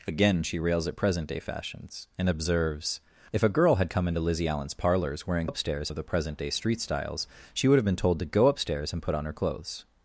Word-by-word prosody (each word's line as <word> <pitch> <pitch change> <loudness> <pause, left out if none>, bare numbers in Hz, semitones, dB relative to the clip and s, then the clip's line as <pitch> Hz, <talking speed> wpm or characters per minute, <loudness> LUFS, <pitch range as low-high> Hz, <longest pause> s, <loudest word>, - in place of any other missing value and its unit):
Again 90 +1 +4
she 85 - -3
rails 85 0 +1
at - - -4
present 85 -6 0
day - - -5
fashions, - - -9
and 90 - 0
observes, 80 -2 0 0.3
"If 110 0 -1
a 110 - +7
girl 160 - +6
had 95 -6 +1
come 90 +1 0
into 85 -1 -1
Lizzie 85 0 0
Allen's 75 -2 -3
parlors 90 -5 0
wearing 85 -3 -1
upstairs 75 -1 -3
of 75 - -5
the 80 - -5
present 80 -2 -3
day 70 - -5
street 115 0 0
styles 70 -8 -3 0.3
she - - +2
would 140 +1 +8
have 135 - +3
been 95 -3 +2
told 90 -3 +2
to - - -3
go - - +5
upstairs 75 +3 0
and 85 - -5
put - - -2
on 75 0 -3
her 75 - -6
clothes." - - -5
85 Hz, 235 wpm, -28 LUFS, 75-90 Hz, 0.3 s, would